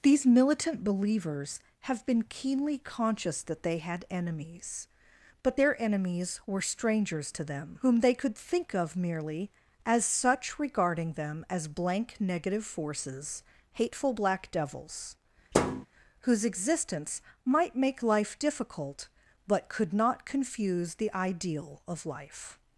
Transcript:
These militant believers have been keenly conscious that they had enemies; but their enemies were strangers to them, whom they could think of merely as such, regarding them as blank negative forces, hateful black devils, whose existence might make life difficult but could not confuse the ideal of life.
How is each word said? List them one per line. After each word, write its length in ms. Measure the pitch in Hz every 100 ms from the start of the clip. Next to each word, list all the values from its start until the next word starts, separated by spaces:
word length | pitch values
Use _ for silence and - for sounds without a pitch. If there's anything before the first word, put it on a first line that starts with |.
These 220 | 277 285
militant 580 | 262 240 269 302 330 320
believers 760 | 190 196 208 220 170 147 143 - _ _
have 240 | - 240 -
been 160 | 233
keenly 560 | 220 - 262 269 294 277
conscious 640 | - - 226 208 175 -
that 180 | - 156
they 160 | 175 165
had 260 | 165 175 -
enemies; 800 | 180 175 160 165 170 - - - _ _ _ - _
but 160 | 262 254
their 220 | 277 -
enemies 580 | 226 202 185 175 180 - -
were 140 | 196
strangers 720 | - - 233 220 196 156 143
to 100 | -
them, 360 | 151 139 156 -
whom 180 | 262 233
they 140 | 247
could 200 | 247 269
think 400 | - - 349 339
of 220 | 196 170 185
merely 560 | 175 160 156 156 202 _ _ _ -
as 200 | 233 -
such, 520 | - 247 269 - -
regarding 560 | 294 - 175 165 165
them 320 | 151 151 156 -
as 180 | 180 156
blank 480 | 147 175 190 233 -
negative 460 | 190 175 185 202
forces, 800 | 214 - 151 143 139 135 147 - _ - _
hateful 400 | - 240 - 277
black 360 | 220 196 185 -
devils, 680 | 170 147 127 147 - - - _ _ _ - - - - _ _ _
whose 200 | - 226
existence 800 | 220 180 208 320 - 165 151 - - _ 254
might 280 | 294 339
make 280 | 247 269 262
life 360 | 233 214 208 -
difficult 680 | 294 - 247 - 139 - - _ _ _ -
but 220 | 202 -
could 240 | - 196
not 320 | 202 233 - -
confuse 680 | 277 262 - 196 175 175 -
the 160 | 214
ideal 680 | 190 185 175 180 151 147 143 -
of 160 | 170
life. 560 | 160 143 143 - - - _